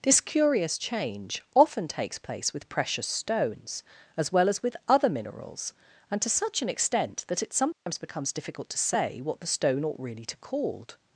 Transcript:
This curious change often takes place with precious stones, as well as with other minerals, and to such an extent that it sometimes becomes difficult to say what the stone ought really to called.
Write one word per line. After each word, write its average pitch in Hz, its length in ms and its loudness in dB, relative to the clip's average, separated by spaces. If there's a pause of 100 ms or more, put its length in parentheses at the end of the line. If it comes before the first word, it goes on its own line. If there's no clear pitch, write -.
This 269 160 6
curious 285 600 2
change 110 640 -6 (100)
often 247 340 6
takes 120 300 -4
place - 380 -6
with - 140 -8
precious - 360 -2
stones, - 800 -4 (340)
as 156 140 -2
well 180 180 6
as 202 140 -2
with 240 120 -2 (120)
other 269 220 6
minerals, - 640 -6 (360)
and 208 140 -2
to 233 60 -2
such - 340 -2
an 214 60 0
extent 156 580 -2
that - 160 -2
it - 100 -8
sometimes - 460 -2
becomes 147 340 -6
difficult 147 360 -8
to - 100 -4
say 139 420 0
what 147 200 -4
the 175 60 -8
stone 139 360 2
ought 156 160 -2
really 117 260 -8
to - 120 -8
called. - 580 -6 (200)